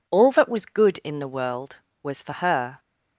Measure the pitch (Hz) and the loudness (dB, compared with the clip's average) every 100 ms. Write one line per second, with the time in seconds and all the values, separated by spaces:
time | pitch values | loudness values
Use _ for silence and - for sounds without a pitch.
0 | _ 180 254 285 - 233 - - 214 - | _ 4 6 4 2 -2 -6 2 2 2
1 | - 147 139 131 127 123 135 - _ _ | -8 -8 -8 -4 -4 -6 -10 -20 _ _
2 | 143 139 - 143 180 147 123 143 _ _ | -10 -10 -10 -6 -2 -2 -4 -12 _ _
3 | _ | _